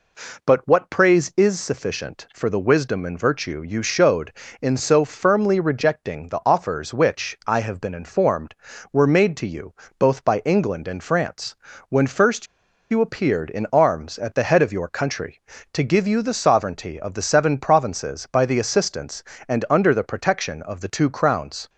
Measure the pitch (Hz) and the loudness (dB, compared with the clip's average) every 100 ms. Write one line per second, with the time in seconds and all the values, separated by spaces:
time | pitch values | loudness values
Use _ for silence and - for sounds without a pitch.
0 | _ - - - - 131 - 175 - - | _ -20 -18 -4 2 2 6 2 2 2
1 | 185 180 147 - 202 190 - - - - | 6 6 4 2 2 2 -6 -6 -4 -6
2 | 67 - - - 113 101 95 156 135 98 | -10 -12 -20 -6 -2 0 2 2 2 -6
3 | 87 87 120 143 - 76 82 107 110 - | -6 -2 -2 -2 -6 -8 -6 -6 -4 2
4 | 170 90 76 - - - 135 127 - 151 | 2 2 -4 -16 -20 -6 -4 -2 4 2
5 | 151 - 185 208 208 190 160 127 156 151 | 2 0 0 2 2 0 0 0 0 0
6 | - 80 85 95 - 175 131 78 78 113 | -10 -10 -8 -2 0 0 0 -6 -6 0
7 | 151 - - - - 113 110 92 101 87 | 0 0 -12 -10 -2 -2 -2 -6 -8 -8
8 | - - 175 85 78 - - - - 139 | -6 0 0 0 -6 -18 -20 -20 -4 2
9 | 143 165 202 151 107 78 - _ - _ | 4 4 2 -2 -8 -8 -12 _ -20 _
10 | 135 135 - 107 147 196 127 85 85 92 | 2 2 0 0 2 0 0 -4 -8 -10
11 | - 170 117 - - - - - _ 135 | -2 -2 -2 -8 -16 -16 -20 -20 _ 0
12 | 135 - 214 220 - _ _ _ _ 226 | 0 4 2 2 -14 _ _ _ _ -2
13 | 220 - 170 90 80 107 107 143 151 82 | -2 -2 0 0 -4 -8 0 2 2 0
14 | 80 - 113 - 117 170 131 95 85 - | -10 -10 -4 -2 2 2 2 -2 -6 -4
15 | 143 - - _ _ - - - 131 190 | -6 -4 -10 _ _ -20 -10 -6 0 0
16 | 196 220 233 220 156 113 98 85 95 78 | 2 -2 -2 0 2 2 0 -8 -12 -10
17 | 98 98 - 151 151 139 - 156 127 87 | -10 -8 2 2 2 -2 2 2 2 -6
18 | 76 67 - 127 127 123 110 202 - - | -8 -10 -2 0 2 0 0 0 -2 -8
19 | 71 - - - - 120 110 156 190 110 | -12 -14 -18 -20 -4 -4 2 2 4 2
20 | - 107 - 190 - 80 82 95 95 - | -2 -2 0 0 -4 -10 -10 -8 -8 -2
21 | 147 - 151 101 69 - - | -2 2 0 0 -6 -14 -16